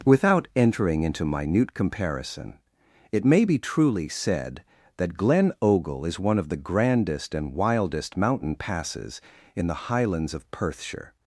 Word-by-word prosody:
Without 165 +7 +6
entering 105 -10 +3
into 80 +1 -2
minute 75 - 0
comparison, 90 - -5 0.6
it 105 - 0
may 165 - +7
be 165 -10 +2
truly 115 - +1
said 65 0 -4 0.3
that 90 -1 -4
Glen 175 - +4
Ogle 85 - +1
is 85 - -4
one 105 +2 +1
of 90 -7 -3
the - - -4
grandest 105 - 0
and 75 -3 -5
wildest 110 +2 -1
mountain 75 -1 0
passes - - -7 0.3
in 85 - -2
the 85 +6 -6
highlands 95 - 0
of - - -11
Perthshire. - - -7
95 Hz, 145 wpm, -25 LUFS, 80-120 Hz, 0.6 s, may